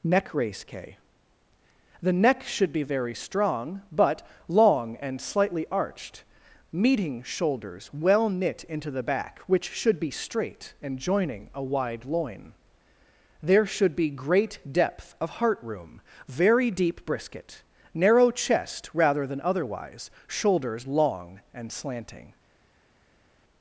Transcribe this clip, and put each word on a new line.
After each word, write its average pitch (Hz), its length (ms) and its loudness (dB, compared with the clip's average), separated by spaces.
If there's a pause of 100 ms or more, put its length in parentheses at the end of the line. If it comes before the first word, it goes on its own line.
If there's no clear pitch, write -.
NECK 180 300 2
race 117 300 -2
k - 340 -14 (1040)
The 180 100 2
neck 226 300 4
should 165 320 -2
be 156 80 -2
very 131 320 -4
strong, 180 800 -4
but 160 360 2 (200)
long 160 500 4
and 131 220 -6
slightly 175 500 -2
arched, - 540 -6 (480)
meeting 185 500 2
shoulders 110 720 -4
well 190 380 4
knit 180 340 -2
into 156 280 -6
the 131 120 -2
back, 120 440 -4
which 185 220 0
should 202 300 0
be 156 100 -2
straight - 720 -8
and 135 180 -6
joining 151 540 -2
a 139 80 -8
wide 127 440 -2
loin. 131 480 -4 (880)
There 190 240 6
should 185 280 2
be 156 160 0
great 156 500 0 (120)
depth - 480 0
of 165 120 -4
heart 226 300 0
room, 101 380 -10 (300)
very 214 420 4
deep 170 340 -2
brisket, - 600 -8 (280)
narrow 226 380 6
chest - 640 -2
rather 147 320 4
than 135 160 -6
otherwise, 117 680 -4 (160)
shoulders 131 580 0
long 110 540 0 (120)
and 117 200 -10
slanting. 120 640 -10 (1300)